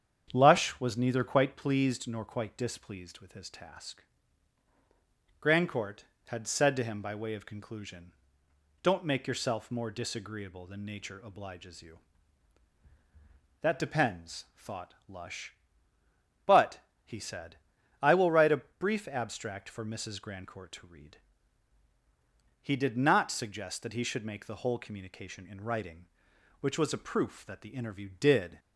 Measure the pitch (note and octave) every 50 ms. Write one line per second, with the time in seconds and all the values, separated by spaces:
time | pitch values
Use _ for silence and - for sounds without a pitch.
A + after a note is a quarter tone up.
0 | _ _ _ _ _ - - B2+ C3+ D3 E3+ F3 - - - - B2+ B2 G#2+ A#2+
1 | B2 B2+ B2 C3 B2 - - C#3 C3 - - - - C#3+ C#3 C3+ C3+ C3 B2 -
2 | - A#2+ A#2 A2+ G#2+ - - B2 A2+ G2+ _ - B2 A2+ - - - - G#2 F#2
3 | F2+ F2+ - - G2 - - G#2+ F#2 - - - F2+ D#2+ - - - - - -
4 | _ _ _ _ _ _ _ _ _ _ _ _ _ _ _ _ _ _ _ _
5 | _ _ _ _ _ _ _ _ - D3 D#3 E3+ F3 E3+ - B2+ G#2 G2 G2+ -
6 | - _ _ _ _ - A#2+ A2+ A2 - - - D3 C#3+ C3+ C3 A#2 A2+ G#2+ G#2
7 | G2+ G2+ G#2+ G#2 A2 A2 A2 G#2 - - G#2+ G#2 G2 - A2+ G#2+ G2+ - F#2+ F2
8 | F2 F2+ _ _ _ _ _ _ _ _ _ _ _ _ _ _ - F3 F#3+ F3+
9 | F#3 D#3 C#3 C3 - C#3 A#2+ - - C3 A#2 G#2+ - - A#2+ A#2+ A#2 A2+ G2 -
10 | A#2+ - - A#2 G2 G2+ A2 G#2+ G2+ F#2+ F2 F#2 F2+ F2 G2 G2+ G#2 G2+ G#2 G2+
11 | - - G2 G2 F#2 A2 F2+ G#2 G2+ F#2+ F#2 F2 - F#2 E2+ - F2+ E2 D#2+ E2+
12 | _ _ _ _ _ _ _ _ _ _ _ _ _ _ _ _ _ - - _
13 | _ _ _ - - - - - _ _ _ _ - D#3 E3 E3 D#3+ - - D3+
14 | D3 A#2 F#2 E2+ E2 E2 - - - _ _ - - - G#2 F#2 F2 - - _
15 | _ - F#2+ F2+ E2+ - - - - - _ _ _ _ _ _ _ _ _ _
16 | _ _ _ _ _ _ _ _ _ - G3 D#3+ A2+ - - - _ _ _ _
17 | _ - - G#2 - - G#2 F2+ E2 E2+ - _ _ _ _ _ _ _ _ _
18 | - C#3+ E3+ F#3 F#3 F3 D#3+ D#3+ D#3 D#3 D3+ C#3 - _ _ _ F3 G3+ A3 G3+
19 | - D3+ C#3 B2+ A#2 G#2 - - - A2 G2 G2 - - - - A2+ G#2+ A2+ A2
20 | - A2 G#2 F#2+ - G#2+ G2 F#2 F#2 - - G2 F#2 F2 - - - F2 F2 D2
21 | D2 D2+ - - _ _ _ _ _ _ _ _ _ _ _ _ _ _ _ _
22 | _ _ _ _ _ _ _ _ _ _ _ _ _ - C#3+ B2 C#3 C3 A2 B2
23 | C3 D3+ F3+ G#3 F3+ - - - B2 G#2+ F#2 G#2 G2 F2+ - - - A#2 G#2 A#2+
24 | A#2+ - - A#2+ G#2 A2 G#2 G2+ - - G#2+ - - B2+ A#2+ A#2 - - G#2+ G2
25 | F#2 F2+ - - G2+ F#2 - - F#2 - G#2 F#2+ G2+ A#2 A#2 A2+ F#2+ E2+ D#2+ E2+
26 | F2+ _ _ _ _ _ _ _ _ _ _ _ - C#3 - - D3+ - - A2+
27 | - - - A#3 D3 G#2+ - - - - G2 - - G#2+ C3 C3 A#2+ A2 G2 G2+
28 | G2+ F#2+ F#2 - - D3 C#3+ A2 F2+ E2+ - - _ _ _